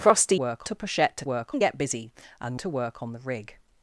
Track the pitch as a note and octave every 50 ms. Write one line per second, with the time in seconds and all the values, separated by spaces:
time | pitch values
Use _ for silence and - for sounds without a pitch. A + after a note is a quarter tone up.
0 | - G#3+ A3 - - - G3 F#3 C3 A#2+ A#2 - - - G#3+ - - G3+ - -
1 | D#3 - _ - C#3+ C#3 B2 A#2+ A#2 - - C#4 G3+ - - C3+ C#3+ C3 - A#2
2 | A2+ A2 _ - - - - _ - A#2+ B2 B2 - F#3+ D3+ C3 A#2+ A#2 - -
3 | B2+ A#2 A#2 A#2 C3 C3+ B2+ A2 G2+ - - - _ _ _ _